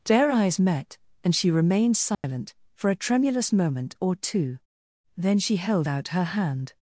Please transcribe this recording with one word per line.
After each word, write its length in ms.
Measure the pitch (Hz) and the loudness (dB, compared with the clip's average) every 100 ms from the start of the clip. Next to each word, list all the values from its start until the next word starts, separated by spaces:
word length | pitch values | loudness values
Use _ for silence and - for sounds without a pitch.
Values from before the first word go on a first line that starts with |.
Their 260 | - 226 294 | 2 2 4
eyes 280 | 247 196 170 | 2 2 2
met, 380 | 190 151 - - - - | 2 0 -4 -18 -20 -4
and 120 | 180 | -2
she 160 | 165 180 | 2 2
remained 440 | 165 170 190 233 | 4 4 2 2
silent 600 | 226 - 208 139 127 151 - - | 0 -2 -4 -4 -6 -10 -16 -20
for 160 | _ 196 | _ -2
a 60 | |
tremulous 580 | 190 - 254 277 254 233 | -2 0 2 2 0 0
moment 420 | 202 170 127 127 - | 2 2 -2 -6 -4
or 160 | 185 | -4
two; 420 | 180 - 208 135 127 _ _ _ _ _ | -4 -4 -2 -2 -6 _ _ _ _ _
then 220 | - 185 202 | -4 0 0
she 200 | - 202 | 0 -2
held 300 | 185 196 | 0 0
out 240 | 147 139 - | 0 -4 -4
her 140 | 175 | -4
hand. 480 | 170 202 175 131 131 _ _ | -2 -2 -2 -4 -6 _ _